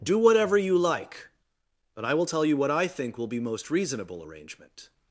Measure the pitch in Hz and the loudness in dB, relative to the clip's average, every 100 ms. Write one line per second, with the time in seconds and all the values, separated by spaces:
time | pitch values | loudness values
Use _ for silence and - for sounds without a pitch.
0 | 110 214 226 220 208 202 190 180 175 135 | 2 4 6 6 4 2 4 2 2 0
1 | - - - _ _ _ _ _ _ - | -6 -16 -20 _ _ _ _ _ _ -8
2 | 113 151 175 160 156 143 139 151 180 - | -2 0 0 0 0 2 0 0 -2 -4
3 | 123 113 113 117 117 110 - 165 180 123 | -8 -6 -6 -4 -4 -6 -2 -2 -2 -6
4 | 90 87 78 78 76 - 71 - - _ | -10 -12 -14 -18 -20 -20 -20 -20 -20 _
5 | _ | _